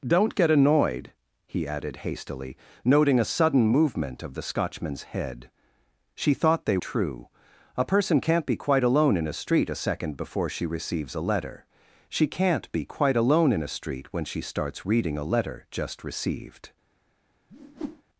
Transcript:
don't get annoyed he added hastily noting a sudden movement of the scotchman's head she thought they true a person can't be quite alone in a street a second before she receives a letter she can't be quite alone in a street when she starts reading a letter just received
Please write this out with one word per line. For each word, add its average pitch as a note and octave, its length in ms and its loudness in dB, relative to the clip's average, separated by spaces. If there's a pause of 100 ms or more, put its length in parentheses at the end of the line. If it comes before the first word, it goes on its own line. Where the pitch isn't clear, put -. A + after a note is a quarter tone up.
don't F3 280 2
get E3 160 4
annoyed C#3 640 4 (340)
he E2 220 -4
added D2 300 -4
hastily C2+ 600 -6 (260)
noting C#3 360 4
a A2+ 60 4
sudden C3+ 420 2
movement G#2+ 560 0
of C#2+ 100 -8
the D2+ 80 -6
scotchman's E2 640 -4
head C2 480 -6 (640)
she - 180 0
thought D#3+ 320 2
they G2 120 2
true D#2 500 -2 (500)
a B2+ 80 0
person F#3 360 2
can't E3 260 0
be A#2+ 80 0
quite C3+ 300 2
alone B2+ 320 4
in D#2+ 100 0
a D2 60 -2
street D#3 360 0
a D2+ 60 -4
second D#2+ 420 -4
before E2 320 -2
she - 180 -4
receives D#2+ 500 -4
a E2 100 -2
letter E2 400 -4 (420)
she - 200 0
can't F3 420 -2
be D2+ 140 -2
quite C3+ 320 0
alone C#3 340 4
in E2+ 120 2
a C#2+ 60 -4
street - 440 -8
when E2+ 120 -2
she - 160 -4
starts - 460 -6
reading E2+ 320 0
a D2 60 -4
letter D#2 440 -2
just - 360 -6
received C#2 680 -6 (1500)